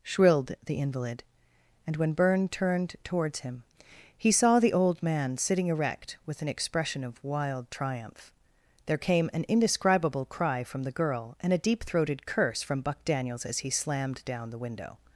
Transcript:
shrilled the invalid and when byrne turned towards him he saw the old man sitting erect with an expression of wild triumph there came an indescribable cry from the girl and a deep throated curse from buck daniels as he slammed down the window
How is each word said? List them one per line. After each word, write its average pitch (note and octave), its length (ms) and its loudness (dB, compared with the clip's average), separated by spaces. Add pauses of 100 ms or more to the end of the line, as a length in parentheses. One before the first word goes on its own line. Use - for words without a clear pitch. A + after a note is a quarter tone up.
shrilled E3 500 6 (120)
the - 100 -2
invalid B2 480 -4 (640)
and D#3 100 -2
when D#3+ 160 2
byrne F#3 360 4
turned F3+ 540 -2
towards E3 360 -2
him B2 240 -10 (520)
he A3 160 2
saw A#3 280 6
the A3+ 140 4
old F3+ 280 4
man C#3+ 360 0
sitting F#3 300 0
erect D#3 580 -2
with - 160 -8
an D#3 60 -4
expression D3 560 -4
of A#2+ 200 -12
wild C#3 480 -4
triumph B2+ 600 -8 (540)
there D3+ 120 0
came E3+ 360 2
an E3 140 0
indescribable F#3+ 760 2
cry C3+ 380 -2
from C3+ 200 -6
the C3 80 -4
girl B2 500 -4
and F3+ 100 0
a F3+ 60 4
deep A3 260 0
throated D3+ 420 0
curse C3+ 360 0
from C#3 200 -4
buck C#3 240 -6
daniels B2+ 400 -2
as A#2 140 -6
he C#3 100 -6
slammed C3+ 560 -4
down A#2 260 -6
the A#2 60 -10
window A#2 400 -8 (180)